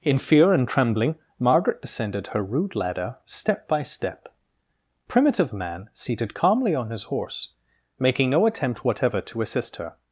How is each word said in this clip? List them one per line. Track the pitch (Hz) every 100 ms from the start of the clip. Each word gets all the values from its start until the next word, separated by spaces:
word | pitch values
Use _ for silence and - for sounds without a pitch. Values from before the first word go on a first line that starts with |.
In | 151 135
fear | - 151 180
and | 175 120
trembling | - 120 107 127 160 _ _
Margaret | 123 156 190 -
descended | - - 107 101 98
her | 107
rude | 98 127 190 -
ladder | 90 90 92 - -
step | - - 202 -
by | 151
step, | 143 - - - - _ _ _ _ _ _ _ -
primitive | 247 285 - 143
man | 101 87 85 107
seated | - - 113 113
calmly | - 175 233 247
on | 147 113
his | 113
horse, | - 127 90 - - _ _ _ _ _
making | 131 127 131
no | 143 220
attempt | 220 131 117
whatever | 123 110 123 101
to | - 113
assist | 110 131 - -
her. | 82 - _